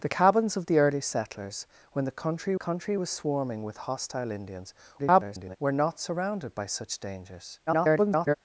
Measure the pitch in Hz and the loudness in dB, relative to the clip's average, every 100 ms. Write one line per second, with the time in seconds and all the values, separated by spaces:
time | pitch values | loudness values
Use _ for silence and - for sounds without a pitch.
0 | 151 - 185 214 226 196 170 156 143 139 | -4 6 6 6 2 -2 4 6 6 4
1 | - 123 107 - 98 - - _ _ 143 | -2 -2 -4 -8 -10 -10 -14 _ _ -4
2 | 135 - 160 165 196 190 - 175 - 202 | -4 -2 -4 -2 -2 -2 -2 -4 -2 -2
3 | 175 - 151 143 131 110 107 - - 131 | -2 -4 -2 0 -2 -4 -6 -8 -6 -6
4 | - 131 120 104 98 92 92 _ - - | -4 -4 -4 -6 -8 -10 -12 _ -20 -4
5 | 143 185 202 - 92 92 139 139 156 - | 4 4 4 -10 -12 -4 -2 2 0 -2
6 | - 175 190 208 123 - 101 - 110 - | -6 -4 -4 -4 -6 -6 -6 -6 -8 -8
7 | 104 95 92 90 - - - 160 165 156 | -8 -8 -12 -16 -16 -8 0 2 4 4
8 | 208 165 170 - | 4 4 2 0